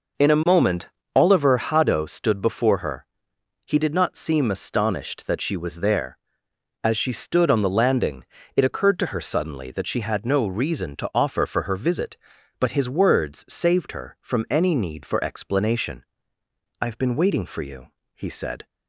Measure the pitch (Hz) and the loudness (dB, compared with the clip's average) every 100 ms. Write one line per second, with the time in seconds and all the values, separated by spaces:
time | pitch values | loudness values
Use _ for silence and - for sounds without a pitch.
0 | _ _ 143 151 156 185 113 87 - _ | _ _ 4 4 4 4 4 0 -6 _
1 | _ 127 175 185 143 123 - 156 139 80 | _ 2 4 6 4 2 2 2 4 2
2 | 78 - 113 98 110 - 113 95 85 65 | 0 -2 0 0 -2 2 2 2 -2 -8
3 | _ _ _ _ _ _ - 151 151 165 | _ _ _ _ _ _ -2 0 2 0
4 | 180 - - 156 123 95 - 110 107 82 | 0 0 0 2 2 0 0 0 0 -2
5 | - - - 85 - 95 85 82 101 95 | -6 -10 -4 -2 -2 -4 -4 -2 0 0
6 | 65 - _ _ _ _ _ _ 113 113 | -2 -14 _ _ _ _ _ _ 0 0
7 | - 120 - 175 165 113 98 98 123 131 | -2 -4 0 2 4 2 2 2 2 2
8 | 87 67 - - - - 131 - 202 180 | -2 -4 -18 -20 -2 0 0 2 0 0
9 | 175 92 - 87 76 69 65 92 95 123 | -4 -2 -2 -2 -4 -8 -8 -6 -4 -4
10 | 107 107 110 143 107 95 151 139 82 71 | -2 -4 0 0 0 -2 -2 -2 -4 -6
11 | - 113 139 - 73 87 82 95 135 151 | -4 -2 0 0 -2 -2 -2 -2 -2 -2
12 | - - _ _ _ _ 127 147 123 147 | -4 -10 _ _ _ _ -2 0 -2 2
13 | 190 110 76 - - - 170 175 - 71 | 4 4 0 -6 -2 0 2 2 -2 -10
14 | 87 - - 120 113 143 185 147 90 78 | -10 -16 -4 -2 0 0 2 0 -2 -6
15 | - - - - - 98 107 117 - 64 | -4 -2 -2 -6 -2 0 2 0 -4 -8
16 | _ _ _ _ _ _ _ _ 117 - | _ _ _ _ _ _ _ _ -8 -2
17 | 127 123 190 139 85 - 69 67 64 _ | -2 0 0 0 -4 -6 -8 -12 -16 _
18 | _ _ 92 - 64 60 - _ | _ _ -8 -6 -6 -8 -14 _